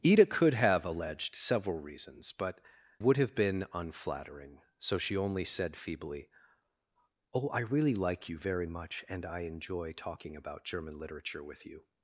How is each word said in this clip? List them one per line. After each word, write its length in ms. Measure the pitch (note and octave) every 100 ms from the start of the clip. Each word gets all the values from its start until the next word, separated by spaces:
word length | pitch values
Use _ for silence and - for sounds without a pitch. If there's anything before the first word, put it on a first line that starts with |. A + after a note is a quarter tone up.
Ida 220 | E3 G#3
could 300 | G3 - E3
have 280 | A#2+ A#2 F2+
alleged 520 | F2 E2 D#2+ D2 -
several 440 | - - A#2 F#2+ D#2+
reasons, 520 | D2 C#2+ - B1 -
but 280 | - F#2+ - - - _ _
would 180 | A#2 C3+
have 180 | C3
been 320 | - G2+ F#2+ F#2+
unflattering, 920 | F2 E2 - - C#2 C#2+ D2 C#2 C#2+ _ _
so 200 | - F2+
she 180 | - G2
only 300 | G2+ F#2+ F2
said 280 | - F2
feebly, 540 | D#2 - D#2 E2 D2 - _ _ _ _ _ _ _ _ _ _
'Oh, 160 | B2+ C#3+
I 120 | A#2+
really 360 | A2+ C#3+ D3+ G#2+
like 320 | F2+ F2+ -
you 100 | D#2+
very 300 | G2 F2+ E2+
much, 380 | E2+ E2+ - -
and 160 | F#2+
I 160 | F2+ F2
enjoy 540 | E2+ D#2+ - F2+ E2
talking 420 | - F2+ E2 D#2+ D2+
about 300 | D2 D2+ -
German 340 | F2+ D#2 D2+
literature 420 | D#2 D2+ - D#2
with 240 | D2 C#2+ -
you. 200 | D#2 _ _